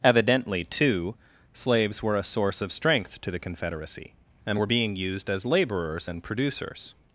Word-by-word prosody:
Evidently, 120 -6 +5
too, 95 - +1 0.4
slaves 115 -4 +2
were 110 -1 +1
a 100 - 0
source 100 +1 +1
of 100 -3 -3
strength 135 - +2
to 100 - -5
the 90 - -5
Confederacy, 85 -3 -8 0.3
and 105 -1 -1
were 105 0 +1
being 115 -3 +2
used 95 +1 -4
as 95 +2 -1
laborers 90 - 0
and 85 -1 -8
producers. 135 +6 -4
105 Hz, 160 wpm, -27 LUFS, 90-120 Hz, 0.4 s, Evidently